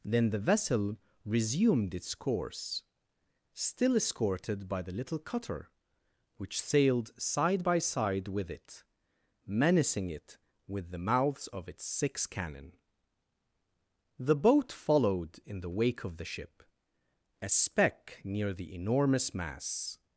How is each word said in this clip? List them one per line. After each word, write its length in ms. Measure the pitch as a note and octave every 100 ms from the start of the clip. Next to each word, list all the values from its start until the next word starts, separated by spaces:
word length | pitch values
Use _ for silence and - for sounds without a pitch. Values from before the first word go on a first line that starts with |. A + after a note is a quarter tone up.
Then 280 | G#2 A#2 A#2
the 80 | G#2
vessel 580 | A2+ G#3+ - A#2+ G2+ A2 _ _
resumed 680 | G#2+ A#2 A2 C#3 A3+ C#3+ G2+
its 220 | F2+ -
course, 680 | - C#3+ G#2+ B1+ - - - _ _ _ _ _ _ _
still 420 | - - - B3+
escorted 720 | A#3+ - - G#2+ F#2 - G2+ F#2+
by 140 | F#2+
the 120 | F2+
little 260 | F#2 B2+ D#3+
cutter, 500 | - A#3+ - D#2 - _ _ _ _ _ _ _
which 240 | G2 -
sailed 500 | - D3 C#3 B2 A2 -
side 440 | - - E3 F#3+
by 160 | F3 F3
side 480 | - C3+ G#2+ G2 F#2+
with 220 | G2 F2
it, 340 | D2+ - - _ _ _ _ _ _ -
menacing 640 | G#2 D3+ F3+ C#3+ G#2 F#2
it 280 | D2+ - - _ _ -
with 240 | G2 F2
the 80 | F2
mouths 480 | F#2 B2+ C#3+ C#3 -
of 200 | G2 F2+
its 160 | -
six 440 | - - C#3+ - -
cannon. 460 | - E2+ C#2 C#2 _ _ _ _ _ _ _ _ _ _ _ _ _ _ -
The 160 | C3 D3+
boat 360 | G#3+ D4 B3+
followed 680 | - - D3+ A2 F#2 E2 - -
in 160 | G2+
the 80 | F2
wake 340 | F#2 A#2+ B2
of 140 | G2 E2
the 80 | E2
ship, 360 | - - _ _ _ _ _ _ _ _ _
a 80 | G2+
speck 720 | - - - F3 - - -
near 300 | G2 G2+ G2+
the 200 | F2+ E2
enormous 600 | F2 F#2+ B2+ C#3 C3 -
mass. 640 | F#2 E2 C2 - - - - _